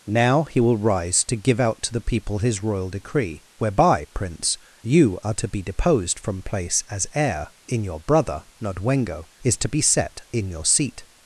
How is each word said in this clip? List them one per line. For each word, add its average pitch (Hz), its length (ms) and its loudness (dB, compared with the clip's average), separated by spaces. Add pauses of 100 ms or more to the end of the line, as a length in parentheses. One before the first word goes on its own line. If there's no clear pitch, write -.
"Now 123 400 4
he - 140 0
will 117 180 4
rise 92 480 0
to - 100 0
give 113 240 2
out 117 240 0
to - 80 -6
the 113 100 -4
people 104 380 -2
his 104 240 0
royal 98 260 -2
decree, 98 540 -4 (140)
whereby, 110 560 2
Prince, - 440 -4 (260)
you 117 400 4
are 107 120 -2
to - 120 -4
be 101 140 -4
deposed 101 560 0
from 95 240 -6
place 92 480 -4
as 98 240 -4
heir, 107 400 -2 (140)
in 117 160 -2
your 85 160 -6
brother, 92 460 0 (140)
Nodwengo, 101 680 -2 (160)
is 123 140 0
to - 120 -4
be 151 120 0
set - 420 0 (100)
in 104 160 -4
your 80 160 -8
seat. - 400 0 (200)